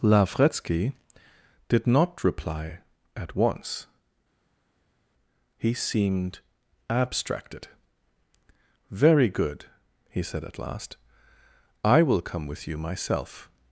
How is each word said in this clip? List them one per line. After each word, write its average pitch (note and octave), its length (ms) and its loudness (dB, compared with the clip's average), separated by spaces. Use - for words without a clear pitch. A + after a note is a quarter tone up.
Lavretsky G#2+ 880 2
did A#2 160 2
not D3 380 2
reply D#2+ 560 -4
at F2 200 -10
once; - 500 -2
he A#2 160 0
seemed F#2+ 640 -2
abstracted. - 800 -4
"Very C#3 380 4
good," D#2+ 380 -2
he F2+ 140 -4
said D#2 220 -6
at - 140 -14
last; - 360 -10
"I B2 200 6
will A#2 180 2
come D#2 260 -6
with D2 220 -10
you D#2 80 -6
myself." D#2+ 720 -6